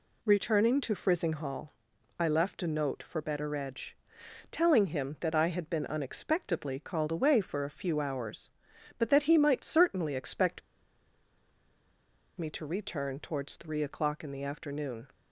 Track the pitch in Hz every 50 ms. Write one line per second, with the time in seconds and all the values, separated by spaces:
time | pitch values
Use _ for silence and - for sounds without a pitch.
0 | _ _ _ _ _ 214 208 202 - - 226 202 214 233 254 285 - - 208 -
1 | - 190 175 165 - 165 156 143 156 139 135 135 147 143 _ _ _ _ _ _
2 | _ _ _ - 170 160 151 156 175 196 - - 185 165 151 156 151 139 - _
3 | - - - 160 - 156 147 143 147 147 147 143 139 135 - - - - - _
4 | _ _ - - - - - - - - - - 330 339 320 233 202 165 147 156
5 | 135 135 156 - - 160 160 156 160 175 160 180 165 _ 160 156 147 - 147 151
6 | 143 - - - - - 302 370 _ - 175 - - 143 131 143 _ - - 160
7 | 156 156 165 170 240 302 302 226 185 - - 143 139 147 - - - 180 156 147
8 | 147 139 135 131 117 107 120 - - - _ _ _ _ - - - - - _
9 | 233 220 277 302 - - 330 311 294 294 269 - - - - 320 359 339 - 185
10 | 170 151 139 131 - - - - 185 175 - - _ _ _ _ _ _ _ _
11 | _ _ _ _ _ _ _ _ _ _ _ _ _ _ _ _ _ _ _ _
12 | _ _ _ _ _ _ _ - 165 156 - - 160 143 170 208 202 - - 156
13 | 139 139 131 139 - - 165 143 139 - - - - 165 156 151 151 139 - -
14 | 156 147 151 _ - 143 139 135 139 139 147 - - 147 143 143 147 139 120 113
15 | 117 - _ _ _ _